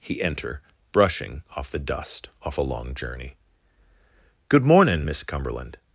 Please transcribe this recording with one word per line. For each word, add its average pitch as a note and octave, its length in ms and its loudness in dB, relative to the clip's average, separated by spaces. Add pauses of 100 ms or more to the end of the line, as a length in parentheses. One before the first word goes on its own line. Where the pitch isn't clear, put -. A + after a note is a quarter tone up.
He - 200 -8
enter, D2 400 -4 (300)
brushing D2+ 520 2 (120)
off C#2 140 -8
the - 80 -8
dust - 520 -8 (120)
off C2+ 160 -6
a D2 40 0
long B1+ 340 -4
journey. B1+ 400 -10 (1120)
"Good C#3 160 6
mornin', C3 440 6
Miss D2+ 180 -2
Cumberland." B1 540 -8 (160)